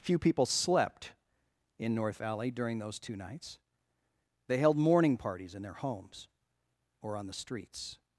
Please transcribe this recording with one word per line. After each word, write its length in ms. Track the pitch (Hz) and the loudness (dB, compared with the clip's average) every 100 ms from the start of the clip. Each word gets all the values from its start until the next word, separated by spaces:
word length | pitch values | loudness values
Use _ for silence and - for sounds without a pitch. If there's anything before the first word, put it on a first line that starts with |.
Few 160 | - 170 | 0 2
people 300 | 170 160 123 | 4 4 2
slept 640 | - - 175 107 - - - _ _ _ _ _ _ | 2 2 2 2 -4 -20 -20 _ _ _ _ _ _
in 160 | 113 | -2
North 220 | 113 107 - | 0 -2 -4
Valley 340 | 110 107 127 | -6 -4 -6
during 280 | 123 120 113 | -4 -4 -4
those 220 | 107 104 | -6 -10
two 180 | - 101 | -12 -12
nights. 420 | 92 147 - - _ _ _ _ _ _ _ _ - | -12 -14 -16 -18 _ _ _ _ _ _ _ _ -2
They 100 | 127 | 4
held 200 | 151 151 | 6 6
mourning 400 | 156 175 160 123 | 6 8 6 4
parties 360 | 107 92 92 | -2 -6 -10
in 80 | 98 | -10
their 120 | 101 | -12
homes 540 | 90 139 104 98 - - _ _ _ _ _ _ _ | -6 -6 -6 -10 -20 -20 _ _ _ _ _ _ _
or 140 | 110 104 | -8 -8
on 100 | 98 | -8
the 80 | |
streets. 680 | 95 - 120 - - - - _ | -12 -10 -10 -10 -14 -14 -16 _